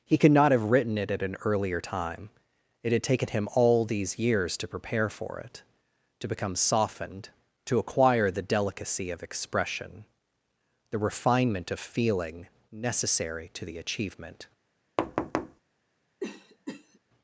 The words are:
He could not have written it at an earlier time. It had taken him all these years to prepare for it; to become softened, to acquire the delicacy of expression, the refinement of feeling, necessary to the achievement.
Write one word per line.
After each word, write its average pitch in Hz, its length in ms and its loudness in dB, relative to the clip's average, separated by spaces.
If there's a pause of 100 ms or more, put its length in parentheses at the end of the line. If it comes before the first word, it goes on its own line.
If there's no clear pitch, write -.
He 156 120 4
could 151 140 8
not 147 200 8
have 117 140 4
written 113 320 2
it 101 140 -2
at 98 120 -2
an 95 220 -4
earlier 98 360 0
time. 87 500 -6 (520)
It 117 100 0
had 117 100 2
taken - 260 0
him 104 260 -2
all 120 300 6
these 101 340 -4
years 107 400 0
to - 100 -6
prepare 110 420 -2
for - 360 -10
it; - 200 -18 (560)
to - 80 -6
become 95 260 -4
softened, 95 760 -2 (340)
to 120 140 2
acquire 120 520 4
the 90 120 -4
delicacy 98 680 -2
of 85 120 -8
expression, - 840 -6 (840)
the 113 80 -4
refinement 110 760 2
of 92 80 -6
feeling, 90 680 -2 (240)
necessary 98 840 -4
to - 100 -8
the 85 120 -10
achievement. 87 720 -8 (2750)